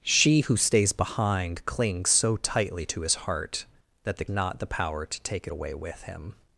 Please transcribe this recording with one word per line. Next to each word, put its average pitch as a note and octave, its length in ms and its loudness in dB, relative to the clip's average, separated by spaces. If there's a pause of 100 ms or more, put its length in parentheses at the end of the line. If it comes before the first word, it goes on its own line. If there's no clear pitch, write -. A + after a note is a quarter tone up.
She D3+ 380 6
who B2 160 2
stays G2+ 360 4
behind F#2 720 0
clings F#2+ 440 -2
so A2+ 280 4
tightly F2+ 500 -2
to - 140 -6
his D#2+ 140 0
heart - 500 -6 (380)
that G#2 140 -4
the - 120 -4
Not G2 300 -2
the - 80 -6
power D#2 380 -4
to - 180 -8
take - 240 -6
it D#2+ 60 -6
away D2+ 240 -6
with D#2+ 280 -10
him. E2+ 320 -12 (240)